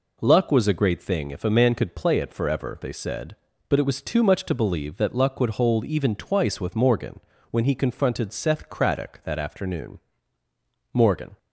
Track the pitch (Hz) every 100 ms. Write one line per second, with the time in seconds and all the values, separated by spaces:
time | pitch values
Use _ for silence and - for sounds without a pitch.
0 | _ _ 113 170 - 135 101 90 98 87
1 | - 85 71 69 110 110 120 117 98 -
2 | - 123 69 - 78 76 60 53 67 -
3 | - 58 73 - _ _ _ 143 139 -
4 | - 233 220 185 - 123 107 85 73 85
5 | 107 123 131 - 120 107 120 113 - 151
6 | 135 107 - 196 127 - 90 107 127 113
7 | - - _ _ _ 117 120 131 131 -
8 | 131 120 104 - 156 151 - - 117 76
9 | - - - 76 76 - 95 87 55 50
10 | _ _ _ _ _ _ _ _ _ 123
11 | 113 85 53 92 _